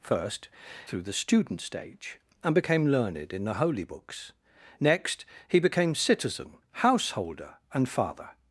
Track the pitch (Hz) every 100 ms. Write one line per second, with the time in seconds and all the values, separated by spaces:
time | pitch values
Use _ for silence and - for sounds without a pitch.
0 | - 92 95 - - - - - - 95
1 | 92 98 - 226 - 90 - - 90 -
2 | - - _ _ 170 160 - 160 151 135
3 | 107 78 76 95 101 104 165 120 82 71
4 | - - - _ _ _ - - 147 170
5 | - - - - - 180 165 175 170 151
6 | - 240 110 - - - _ - 240 254
7 | - - 85 76 73 - _ 139 127 -
8 | 95 - - - _